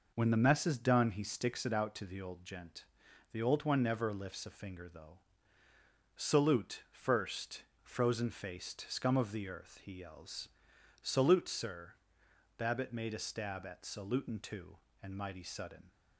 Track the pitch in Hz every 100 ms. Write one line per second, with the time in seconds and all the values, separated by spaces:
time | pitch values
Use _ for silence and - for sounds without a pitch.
0 | _ - 113 113 127 147 - 127 117 123
1 | 120 98 101 - 120 - 123 110 107 -
2 | 98 98 92 90 90 92 85 - - _
3 | - - _ 110 117 147 147 139 120 113
4 | 113 101 95 - 104 - 101 90 87 82
5 | 78 87 _ _ _ _ _ _ _ _
6 | _ - - 147 147 127 101 - - -
7 | - 117 92 - - - - _ - -
8 | 120 113 120 - 98 90 - - - -
9 | 131 131 110 107 95 85 - - - 92
10 | 85 76 80 - - _ _ - - _
11 | - 135 135 180 - - 110 87 85 -
12 | _ _ _ _ _ - 117 117 127 117
13 | 113 104 - - 104 95 92 - - -
14 | 98 127 - 107 - 101 82 - _ _
15 | 98 98 101 92 85 - 87 82 87 _
16 | _